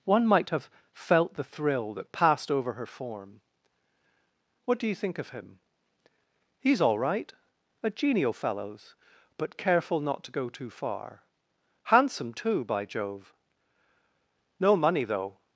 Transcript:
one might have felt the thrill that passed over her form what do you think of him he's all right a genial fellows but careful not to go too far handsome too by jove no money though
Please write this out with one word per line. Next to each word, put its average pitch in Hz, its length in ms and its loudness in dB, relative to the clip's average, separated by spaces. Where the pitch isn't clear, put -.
one 220 200 4
might 202 240 4
have 151 200 -4
felt - 420 2
the 147 80 -6
thrill 131 500 -2
that 98 180 -10
passed 156 380 2
over 127 240 -2
her 117 120 -10
form 104 560 -14
what 247 140 0
do 233 80 -2
you 208 80 -2
think 185 220 -6
of 147 120 -10
him 98 300 -16
he's 262 220 2
all 113 180 4
right 170 340 -2
a 220 60 0
genial 208 440 2
fellows 104 600 -6
but - 200 -6
careful 175 420 2
not 143 240 -4
to - 80 -18
go 127 180 -4
too 120 200 -12
far 107 540 -8
handsome 226 500 2
too 202 320 -2
by 104 200 -2
jove 101 480 -8
no 196 160 6
money 160 280 2
though 98 340 -4